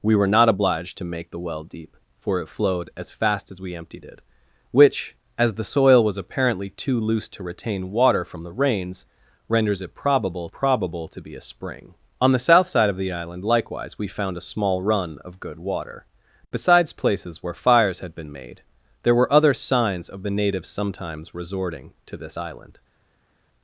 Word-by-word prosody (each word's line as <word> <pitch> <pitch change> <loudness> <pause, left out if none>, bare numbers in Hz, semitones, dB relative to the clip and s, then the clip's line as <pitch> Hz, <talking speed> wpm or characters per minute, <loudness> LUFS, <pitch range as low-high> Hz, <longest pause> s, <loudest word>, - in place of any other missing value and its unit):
We 110 +1 +4
were 100 -1 +3
not 115 +4 +6
obliged 95 -4 0
to - - -8
make 85 -1 -8
the - - -9
well 85 -3 -6
deep 80 0 -15 0.2
for - - -2
it - - -8
flowed 95 -4 -2
as - - -10
fast 105 -2 -1
as 95 - -15
we 90 -2 -8
emptied 85 -1 -13
it, - - -18 0.5
which, 145 +2 +5 0.2
as 120 -3 +2
the 110 - -4
soil 130 +1 +6
was 105 -2 -1
apparently 100 0 -1
too 125 +5 -2
loose 110 0 -1
to - - -14
retain 95 +1 -6
water 120 -1 +3
from 85 -1 -13
the 85 - -11
rains, 100 -7 -2 0.4
renders 110 -4 +1
it 90 -3 -10
probable 95 -12 -1
probable 90 -12 -1
to - - -13
be - - -14
a - - -12
spring. - - -11 0.3
On 130 +1 +6
the 130 - +3
south 170 +7 +6
side 110 - +3
of 100 - -2
the 95 0 -4
island 85 +1 -8
likewise 115 +2 -1
we 105 - -3
found 95 -2 -5
a - - -5
small 95 -3 -1
run 95 -7 -1
of 90 +1 -15
good - - -10
water. - - -6 0.5
Besides 175 -3 +4
places 85 -4 -3
where 90 - -5
fires 110 -3 +4
had 90 -3 -11
been 75 -3 -11
made 70 -2 -15 0.4
there 120 - +4
were 125 +2 +3
other 150 0 +7
signs 110 -11 0
of 95 0 -13
the 100 - -3
natives 100 -3 -1
sometimes 85 -6 -6
resorting 90 -1 -6
to - - -11
this - - -10
island. 85 -1 -10
100 Hz, 190 wpm, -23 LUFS, 90-115 Hz, 0.5 s, other